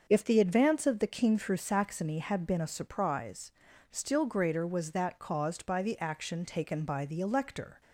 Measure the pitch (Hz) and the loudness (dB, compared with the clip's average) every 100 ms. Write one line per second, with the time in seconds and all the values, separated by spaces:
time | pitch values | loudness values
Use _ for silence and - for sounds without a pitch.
0 | _ 208 - 220 185 226 285 311 285 214 | _ 4 6 6 6 6 6 4 0 0
1 | 214 - 233 220 - 190 - 196 202 - | -2 2 2 2 0 -2 0 0 0 -4
2 | 156 156 - 202 165 175 156 - 147 - | -4 -4 -2 -2 0 -2 -2 -6 -8 -2
3 | 185 139 110 - - _ - - _ - | -2 -2 -6 -12 -16 _ -20 -20 _ -10
4 | - 285 277 208 170 160 170 180 160 185 | -2 0 0 0 0 0 -2 -4 -2 -2
5 | 180 - - 156 151 175 - 185 202 214 | -2 -4 -6 -2 -2 -4 -4 -2 -2 -4
6 | 160 151 - 170 175 170 156 156 156 139 | -6 -6 -6 -6 -4 -6 -4 -4 -2 -4
7 | 147 160 190 262 269 - - - _ | -4 -4 0 -2 -2 -10 -14 -16 _